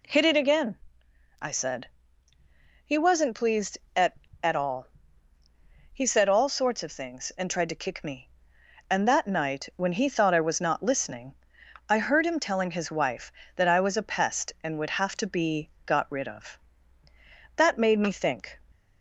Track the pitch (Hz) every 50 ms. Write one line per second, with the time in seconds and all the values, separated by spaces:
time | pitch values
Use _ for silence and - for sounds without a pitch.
0 | _ - - 294 311 330 294 302 269 269 294 320 294 160 190 _ - - _ _
1 | _ _ _ _ _ _ _ _ - 151 135 - - 131 127 120 - - _ _
2 | _ _ _ _ _ _ _ _ _ _ _ _ _ - _ _ _ _ 294 302
3 | 302 359 370 320 311 254 208 - 233 226 220 214 202 - - - _ _ _ 185
4 | 180 170 _ - _ _ - - - 165 160 151 143 139 127 131 - _ _ -
5 | _ _ _ _ _ _ _ _ _ _ _ _ _ - - - - - - -
6 | 269 233 - 220 202 196 196 214 262 277 - - 262 247 233 - - 151 - -
7 | 135 127 127 127 - - - - 185 175 - 180 170 165 165 - - 190 175 -
8 | - 151 135 123 - _ - _ _ _ _ _ _ - - - _ _ 190 190
9 | 202 226 269 320 - 208 190 170 147 139 135 139 - - _ - 180 180 175 190
10 | 269 285 - - 208 190 175 165 156 165 160 - 180 165 160 - 185 220 269 -
11 | - - 131 120 120 135 - - _ _ _ - - - - - _ - 208 214
12 | 208 208 269 311 320 339 339 294 - - 196 190 185 180 165 180 160 - 160 156
13 | 143 131 117 117 - - _ - - - _ - 180 175 175 185 190 202 190 220
14 | - - - - 160 113 - - - - - _ - 160 160 151 156 151 - -
15 | 196 196 - - 226 190 - 180 165 160 156 151 147 _ _ _ _ - 156 147
16 | - - 143 135 135 117 107 107 - - - _ _ _ _ _ _ _ _ _
17 | _ - - - - - - - - - _ - 311 339 - - 226 220 220 208
18 | 208 202 185 - - 160 127 104 - - - - _ _ _ _ _ _ _ _